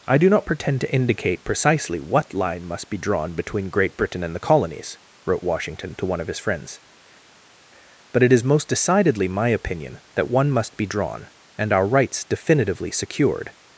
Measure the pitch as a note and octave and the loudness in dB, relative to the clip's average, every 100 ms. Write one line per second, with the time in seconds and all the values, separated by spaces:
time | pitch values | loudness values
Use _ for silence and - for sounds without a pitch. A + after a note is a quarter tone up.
0 | - C#3+ F3+ G#3 - D#3 - C3 C#3+ C3+ | 4 6 6 4 2 -4 0 0 0 2
1 | B2 A#2+ - F2+ - G#2 D3 D#3 - E2+ | 2 2 0 -2 -2 0 2 0 -2 -6
2 | D2 B2+ - F#2+ F2+ F2 F2 E2+ - G2+ | 0 -2 0 -4 -2 -4 -8 -10 -8 -6
3 | G2 F#2 D#2+ E2 - G#2+ F#2+ G2 F#2+ - | -2 -2 -2 -6 -6 -6 -4 -2 -4 -2
4 | G#2 F#2 E2+ E2 - D3+ E2+ D2 - - | -4 -2 -6 -6 2 2 2 -8 -14 -18
5 | _ _ - F2 F2+ E2 - D#2+ F#2 - | _ _ -2 -2 0 -4 -4 -10 -12 -6
6 | F#2 F2 E2 - - E2+ B1 - - _ | -4 -4 -4 -6 -4 -4 -8 -18 -20 _
7 | - - _ - _ _ _ - - - | -20 -20 _ -20 _ _ _ -20 -20 -20
8 | _ A2 B2 B2+ B2+ D3 - B2 - F#3+ | _ 2 6 6 6 2 2 -2 2 4
9 | F3 G2+ F#2 F#2+ A#2+ G#2+ - F2 C2+ B1 | 2 2 -2 0 0 0 -2 -8 -8 -14
10 | _ - D2+ B2 C#3+ B2 G#2+ - G2 G#2 | _ -2 0 2 2 0 -2 -6 -4 -2
11 | D#2+ A1+ - _ - - G#2+ G2 G2 C3+ | -4 -6 -14 _ -18 -6 2 2 4 4
12 | B2 - - G#2 - D3+ G2+ E2+ F2 - | 2 -2 -4 -2 2 2 2 -2 -4 -6
13 | - - B2 G1+ - - _ | -6 2 2 2 -8 -16 _